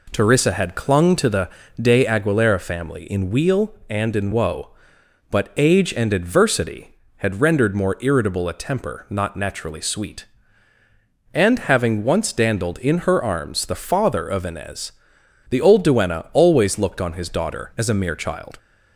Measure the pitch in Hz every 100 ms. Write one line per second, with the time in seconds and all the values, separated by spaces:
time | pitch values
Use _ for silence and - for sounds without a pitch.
0 | - - 107 127 113 95 90 - - 143
1 | 175 180 127 101 90 - - - 117 120
2 | 120 110 101 104 113 92 - 85 82 85
3 | 82 98 92 120 170 190 214 - - 107
4 | 113 107 101 110 98 71 - _ _ _
5 | _ _ _ 104 - - 147 185 180 -
6 | 113 98 87 123 214 - 80 60 - _
7 | _ _ 98 98 151 160 107 101 98 -
8 | 127 139 104 90 87 - - 143 - -
9 | - 101 101 95 98 - 82 78 - -
10 | 95 - - _ _ _ _ _ _ _
11 | _ _ _ 151 208 247 - 131 120 107
12 | 107 185 220 - 113 104 87 85 127 170
13 | 185 185 113 82 73 - - 90 - 185
14 | 214 104 80 95 90 80 - - - _
15 | _ _ _ _ - 127 165 214 165 120
16 | 92 82 - 135 175 151 98 - 98 -
17 | 90 87 85 87 80 58 60 - 113 101
18 | 90 76 - 78 - - _ _ _